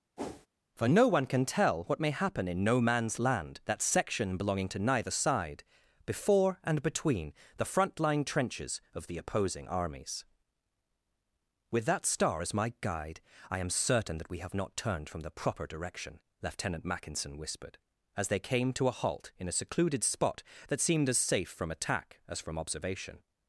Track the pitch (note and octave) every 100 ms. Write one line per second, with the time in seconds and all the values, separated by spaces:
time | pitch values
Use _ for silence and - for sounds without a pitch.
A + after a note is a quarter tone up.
0 | _ - - - _ _ _ - A#2 F#3
1 | B3+ E3 C3 B2+ B2+ - F#3 E2 - D3
2 | D#3 C3+ G3 - F#2 F2 G2+ B2 A#2 A#2+
3 | A2+ - B2 A#2 D2 - - G#2+ - F3+
4 | - - G2 F2+ G2+ G2 F#2+ G2+ G#2+ B2+
5 | G2+ - D#3+ B2+ D#2+ D2 _ _ _ _
6 | - G#2+ - G3 F#3+ F#3 - D#3 D#3+ -
7 | E3 G#2 D2+ - - - - - F#3+ -
8 | D#3 D3 C#3+ D#3 B2 - C#2 - _ E2+
9 | - E2 - A#2 F#2+ D2 C#2 F2+ E2+ C#2
10 | C#2 - - _ _ _ _ _ _ _
11 | _ _ _ _ _ _ _ A2+ A2 F3+
12 | - - F3 E2 F2 G#2 A#2 - G#2 E2
13 | D2+ D#2+ _ - - F#2+ F2+ - - B2
14 | - D#2+ E2 F2 F#2+ G2 F#2 - A#2 E2+
15 | D2 E2 D#2 - C3+ - D2+ D#2 F2 -
16 | - - _ _ F2+ - G2 E2 F2 F2
17 | - D2+ C#2+ D2 D2+ - - - _ _
18 | _ - G2 G2 - B2 B2+ B2+ C3 -
19 | G#2 D2 - _ F2+ - - - F3 C#3
20 | - - C#3 - - - - C#3+ - D#3+
21 | C3+ A#2+ - A#2 E2 - E2+ D#2+ - A2+
22 | - - - E2+ - D#2+ D#2+ D#2 F2+ F#2+
23 | - E2+ _ _